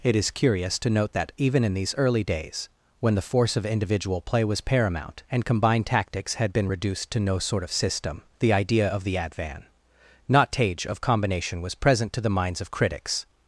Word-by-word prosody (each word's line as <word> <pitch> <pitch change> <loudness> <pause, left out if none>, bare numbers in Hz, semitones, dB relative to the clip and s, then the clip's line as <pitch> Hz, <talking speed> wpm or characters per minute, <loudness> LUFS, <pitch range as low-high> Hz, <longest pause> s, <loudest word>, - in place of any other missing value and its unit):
It 120 -3 +3
is 105 -3 +2
curious 90 - +1
to 120 - -1
note 105 -1 +1
that - - -2
even 135 -2 +3
in 100 -4 0
these 95 +1 -1
early 125 -5 +2
days, 80 -7 -5 0.3
when 115 -2 +3
the 100 - +1
force 120 +3 +2
of 115 -3 -1
individual 105 -4 -1
play 115 +5 0
was 105 -2 -1
paramount 105 - -1
and 120 -2 -1
combined 115 -1 +3
tactics 100 -3 -1
had 110 -4 -1
been 100 -1 0
reduced 95 0 -3
to 120 - -1
no 95 -2 0
sort 80 - -1
of - - -10
system, - - -1 0.2
the 115 -3 +4
idea 100 +2 +3
of 100 0 -3
the 95 -2 -2
advan 85 -4 -6 0.7
not 140 +1 +6
tage 100 - 0
of - - -6
combination 95 -6 0
was 90 - -5
present 120 -7 +3
to 125 - -3
the 115 - 0
minds 90 -3 -1
of - - -8
critics. - - -1
105 Hz, 205 wpm, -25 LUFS, 95-115 Hz, 0.7 s, not